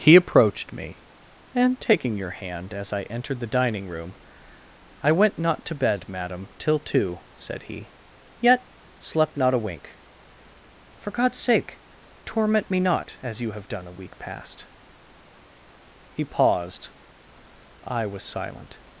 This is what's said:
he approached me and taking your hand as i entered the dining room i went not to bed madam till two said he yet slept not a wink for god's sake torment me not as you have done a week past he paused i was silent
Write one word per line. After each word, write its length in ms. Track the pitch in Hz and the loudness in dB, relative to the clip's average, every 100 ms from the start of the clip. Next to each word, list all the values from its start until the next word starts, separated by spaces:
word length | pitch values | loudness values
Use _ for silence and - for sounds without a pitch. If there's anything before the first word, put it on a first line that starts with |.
he 140 | - | 10
approached 580 | 175 - 143 110 - - | 8 10 6 6 2 -10
me 240 | 87 80 - - - - - - | -10 -12 -14 -20 -20 -20 -20 -6
and 260 | 247 254 254 | 0 2 0
taking 380 | - 190 123 104 | 0 0 2 -2
your 140 | 92 | -4
hand 420 | - 95 87 95 | -8 -8 -8 -8
as 180 | 101 101 | -6 -4
i 120 | 101 | -4
entered 360 | - 120 - 123 | -4 -8 -6 -6
the 60 | |
dining 420 | 117 127 127 107 95 | -2 0 0 -2 -6
room 280 | 82 85 - - - - - - - - - | -8 -8 -12 -20 -20 -20 -20 -20 -20 -20 -2
i 80 | 147 | 0
went 260 | 165 208 - | 4 2 2
not 260 | 165 - | -2 -2
to 100 | - | -6
bed 300 | 147 120 101 - | 0 0 0 -4
madam 400 | 92 90 90 98 - | -8 -6 -8 -10 -4
till 220 | - 151 | 0 0
two 400 | - 135 95 90 - - | 2 0 0 -4 -12 -12
said 280 | - - - | -10 -10 -8
he 200 | 90 107 - - - - - | -12 -12 -20 -20 -20 -20 0
yet 240 | 233 247 - - - - | 4 4 0 -20 -20 -10
slept 380 | - 160 156 - | -4 0 0 2
not 160 | 127 | 2
a 60 | 127 | 2
wink 360 | 107 80 - - - - - - - - - - - - | -2 -6 -14 -20 -20 -20 -20 -20 -20 -20 -20 -20 -20 -12
for 120 | 214 | -8
god's 260 | 220 247 - | 0 0 2
sake 400 | - 214 - - - - - - | 2 2 0 -18 -20 -20 -20 -16
torment 460 | - 220 214 214 214 | -6 0 2 2 2
me 80 | 185 | 0
not 380 | 185 131 76 - | 2 0 -2 -8
as 200 | 127 110 | -6 -4
you 100 | 113 | -4
have 160 | 104 101 | -6 -8
done 180 | 98 | -8
a 60 | 90 | -8
week 260 | 92 92 - | -12 -14 -12
past 480 | - - - - - - - - - - - - - - - - - - - | -10 -10 -10 -14 -16 -20 -20 -20 -20 -20 -20 -20 -20 -20 -20 -20 -20 -20 -14
he 120 | - | -8
paused 680 | 147 - 127 92 87 - - - - - - - - - - - - | -6 2 4 4 -2 -10 -14 -18 -20 -20 -20 -20 -20 -20 -20 -18 -6
i 200 | 120 107 | -4 -4
was 160 | 98 | -4
silent 540 | - 98 95 98 98 - - - | -6 -4 -8 -10 -16 -20 -20 -20